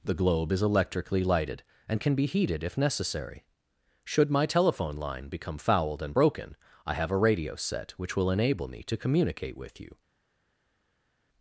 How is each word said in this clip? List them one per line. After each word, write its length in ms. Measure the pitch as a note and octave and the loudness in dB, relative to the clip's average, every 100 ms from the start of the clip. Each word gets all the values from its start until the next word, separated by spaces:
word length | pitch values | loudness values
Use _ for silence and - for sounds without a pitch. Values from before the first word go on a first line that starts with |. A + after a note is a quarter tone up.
The 120 | - | -2
globe 360 | E2+ F#2 E2 D#2+ | 2 4 4 2
is 120 | F#2 | 2
electrically 600 | G#2 G2+ F2+ F#2 - F#2+ | 4 2 2 -4 -2 0
lighted, 400 | F#2 F2 D2+ A#1 _ _ - | 4 2 0 -6 _ _ -4
and 140 | - | -2
can 140 | D3 | 0
be 100 | C3+ | 2
heated 380 | C#3 G3+ F3+ D#2 | 0 0 0 -2
if 140 | E2+ - | -4 -2
necessary. 680 | C#3+ - - D#2 B1 - _ _ _ _ _ _ | -2 0 -4 -4 -8 -12 _ _ _ _ _ _
Should 280 | - - D3 | -2 2 4
my 160 | C#3+ D3+ | 4 2
telephone 500 | E3+ F#3 - D#2 D2 | 4 2 2 -4 -2
line 320 | D2 B1+ C#2+ | -6 -6 -8
become 300 | F2 - D#2 | -8 -6 -4
fouled 460 | - G2 D#2 D2+ | 2 2 2 -4
and 120 | D2+ | -2
broken, 460 | F#2 D3+ - A1 - _ - - | 2 2 2 -14 -16 _ -14 -6
I 80 | |
have 180 | D2+ D#2+ | -4 0
a 60 | F#2+ | 4
radio 380 | A2+ G2+ D2 - | 4 2 -2 -6
set 360 | - A#1+ - | -6 -6 -8
which 240 | - F#2 - | -8 -4 0
will 140 | F#2 | 2
enable 380 | F#2+ A#2+ A#2+ C2 | 2 2 0 -4
me 160 | A#1 | -8
to 140 | - A2 | -6 -4
communicate 580 | B2+ D#3 B2 C#2+ C2 - | 0 2 0 -2 -8 -8
with 240 | B1+ - | -14 -14
you. 160 | - - _ _ _ _ _ _ _ _ _ _ _ _ _ _ | -18 -18 _ _ _ _ _ _ _ _ _ _ _ _ _ _